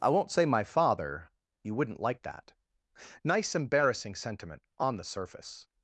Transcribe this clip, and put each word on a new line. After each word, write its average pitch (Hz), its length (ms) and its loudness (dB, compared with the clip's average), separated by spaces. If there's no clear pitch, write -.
I 127 60 4
won't 180 220 2
say 170 160 4
my 113 160 4
father; 85 640 0
you 107 120 -4
wouldn't 120 240 -2
like 123 240 -2
that." - 300 -12
Nice, 196 300 0
embarrassing 135 640 2
sentiment, 87 480 -10
on 131 180 0
the 87 80 -8
surface. - 640 -10